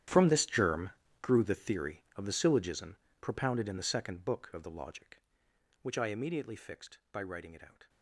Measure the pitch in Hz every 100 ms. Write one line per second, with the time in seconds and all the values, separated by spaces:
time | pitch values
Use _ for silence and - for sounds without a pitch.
0 | - 180 180 151 - - 90 80 92 -
1 | _ _ - 123 104 95 - 95 73 78
2 | _ - 101 98 170 135 87 78 87 -
3 | _ _ - 110 131 123 104 95 - 117
4 | - 90 92 120 - 82 82 82 71 -
5 | _ - _ _ _ _ _ _ 131 131
6 | 113 107 147 165 120 110 - - - -
7 | _ 104 95 87 82 82 80 _ - _